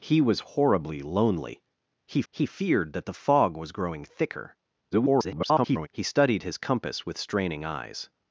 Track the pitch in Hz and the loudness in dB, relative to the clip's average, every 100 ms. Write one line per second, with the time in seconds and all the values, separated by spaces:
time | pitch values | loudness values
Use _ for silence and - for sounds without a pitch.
0 | - 160 127 101 - - 143 95 76 76 | 4 4 4 2 -2 0 4 4 0 -8
1 | 71 92 113 87 62 60 _ _ _ _ | -2 2 2 2 -6 -12 _ _ _ _
2 | _ 151 - - 151 - 190 120 80 90 | _ -4 -4 -4 -4 -2 0 0 0 -6
3 | - - - 143 101 80 80 - 90 78 | -8 -4 2 4 4 0 -10 -6 -6 -6
4 | - - 160 - - _ _ _ _ 104 | -12 -4 -4 -4 -14 _ _ _ _ 0
5 | 135 135 95 78 - 156 123 135 76 - | 4 2 2 -6 0 2 2 -2 -4 -6
6 | 95 - 139 101 90 - - 123 73 - | -2 2 4 2 -2 -8 -2 -2 -2 -6
7 | - 82 - 101 92 76 78 73 55 53 | -8 -10 -4 -2 0 -4 -6 -6 -8 -14
8 | - _ _ | -16 _ _